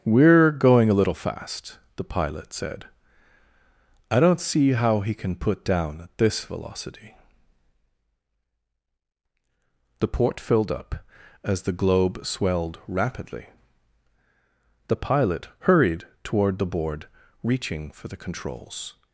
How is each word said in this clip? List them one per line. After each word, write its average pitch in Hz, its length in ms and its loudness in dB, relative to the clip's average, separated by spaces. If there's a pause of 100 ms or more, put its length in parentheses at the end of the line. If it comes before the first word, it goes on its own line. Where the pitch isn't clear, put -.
"We're 160 480 6
going 127 380 6
a 104 60 4
little 95 180 2
fast," - 640 -10 (180)
the - 80 -8
Pilot 80 500 -6
said. - 340 -10 (1200)
"I 113 100 2
don't 175 220 4
see 139 300 2
how 117 300 2
he 104 120 -4
can 92 220 -4
put - 280 -2
down 82 380 -2
at - 160 -20
this 110 260 2
velocity." - 720 -14 (2750)
The 104 80 0
port - 320 -2
filled 110 320 0
up, - 240 -8 (480)
as 95 180 -2
the - 100 -2
globe 92 540 0
swelled 87 600 -4
rapidly. 92 640 -6 (1400)
The 110 80 0
Pilot 120 540 -2 (100)
hurried 123 460 2 (180)
toward 101 340 0
the 98 80 -2
board, 78 420 -6 (360)
reaching 85 480 -4
for - 160 -16
the 98 80 -10
controls. - 800 -12 (180)